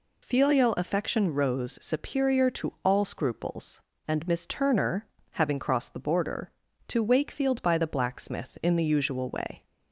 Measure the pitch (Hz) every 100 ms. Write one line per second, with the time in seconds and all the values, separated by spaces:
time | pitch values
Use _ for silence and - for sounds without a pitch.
0 | _ _ _ 247 277 285 247 - 180 202
1 | - 220 190 143 139 131 123 - - 156
2 | - 262 269 262 262 262 - _ 190 196
3 | 202 - 139 - - - - - _ _
4 | - 156 170 170 - - 277 220 117 180
5 | - _ _ - 147 139 - 127 - 135
6 | 143 175 - - - _ _ _ - 233
7 | 214 254 285 - 269 240 175 165 160 139
8 | 123 - - - - - 175 170 156 151
9 | 135 127 127 50 50 - _ _ _